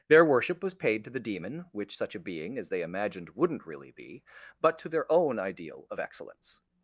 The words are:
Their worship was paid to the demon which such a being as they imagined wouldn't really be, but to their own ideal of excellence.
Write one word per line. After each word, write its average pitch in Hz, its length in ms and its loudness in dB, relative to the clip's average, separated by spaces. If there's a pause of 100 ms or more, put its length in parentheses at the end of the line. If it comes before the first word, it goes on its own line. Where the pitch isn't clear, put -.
Their 160 180 12
worship 151 380 2
was - 100 -4
paid 107 300 0
to 123 60 -14
the 127 100 -6
demon 113 520 -6
which 101 260 -8
such - 200 -6
a 104 40 -8
being 87 380 -8
as 98 120 -8
they 92 120 -2
imagined 87 500 -6
wouldn't 147 360 -2
really 69 240 -14
be, - 320 -18 (380)
but 165 180 2
to 175 100 -14
their 156 220 -2
own 156 280 4
ideal 85 520 -8
of 101 100 -6
excellence. - 640 -10 (220)